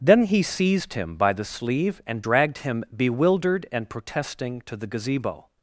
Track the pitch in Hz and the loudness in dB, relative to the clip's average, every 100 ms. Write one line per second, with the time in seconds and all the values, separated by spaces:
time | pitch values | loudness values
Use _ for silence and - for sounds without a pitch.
0 | 131 226 214 202 175 - 185 190 - 113 | 8 6 6 2 2 0 2 2 -2 -6
1 | 85 80 101 98 104 - 120 131 190 - | -6 2 2 2 -6 -6 -2 0 -2 -4
2 | - 113 113 123 151 139 135 113 - 110 | -8 -6 2 2 2 -2 -4 -4 -6 -2
3 | 127 120 170 185 180 185 175 120 110 117 | 0 2 2 2 0 -4 -4 -6 -6 -12
4 | - - 143 - 123 123 - 110 107 117 | -6 -6 -6 -8 -8 -8 -10 -10 -6 -6
5 | 113 139 113 76 _ _ | -4 -2 -4 -8 _ _